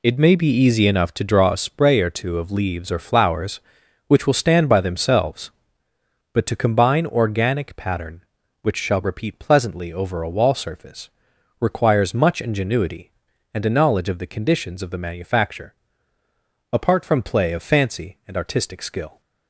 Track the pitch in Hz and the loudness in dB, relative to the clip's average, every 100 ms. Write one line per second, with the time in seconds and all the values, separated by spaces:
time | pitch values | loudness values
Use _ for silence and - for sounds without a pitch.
0 | 120 123 160 185 156 123 131 113 101 98 | 0 4 4 4 2 4 4 6 4 4
1 | 85 - 101 104 92 87 - - 143 131 | 0 -4 2 4 4 2 -8 0 2 4
2 | 87 - 92 85 85 101 101 87 90 87 | 0 -4 -6 -4 -4 -2 -2 -4 -6 -8
3 | - 117 95 82 95 - _ _ _ _ | 0 2 2 0 -6 -10 _ _ _ _
4 | _ 143 - 131 - 170 147 104 92 90 | _ 2 2 0 2 2 4 2 2 -4
5 | - 120 82 - - _ _ _ _ _ | 0 0 0 -10 -20 _ _ _ _ _
6 | _ _ _ 120 - 113 127 113 120 147 | _ _ _ -4 -2 -4 0 2 2 2
7 | 165 120 113 107 120 139 139 - 98 87 | -2 -2 0 0 -2 -2 -8 -10 -6 -6
8 | 82 85 _ _ _ _ 110 - - 98 | -8 -14 _ _ _ _ -4 -4 -2 -2
9 | 95 - 107 - - 147 113 85 85 92 | -2 -6 -12 -12 2 2 2 -8 -10 -6
10 | 95 90 82 92 123 127 - 76 - - | -6 -4 -4 0 0 0 -8 -12 -18 -20
11 | - _ _ _ _ _ 117 - 113 104 | -20 _ _ _ _ _ -4 2 2 4
12 | 95 117 156 - 113 101 95 120 85 - | 2 2 0 0 -6 -4 -2 0 -2 -6
13 | - _ _ _ _ 110 107 123 156 101 | -16 _ _ _ _ -4 -2 2 2 0
14 | 90 87 90 - 107 165 - 92 92 92 | -2 -6 -8 -6 -2 -2 -4 -10 -8 -8
15 | 85 87 87 120 104 - - _ _ _ | -8 -10 -2 -2 -2 -6 -18 _ _ _
16 | _ _ _ _ _ _ _ 120 - 180 | _ _ _ _ _ _ _ -2 0 0
17 | - 147 - 117 87 85 - 147 135 - | 0 -2 0 0 0 -4 0 2 2 -4
18 | 95 - - 92 85 131 - 90 - 98 | -14 -16 -10 -8 -4 -4 -4 -10 -10 -10
19 | 76 _ _ _ | -10 _ _ _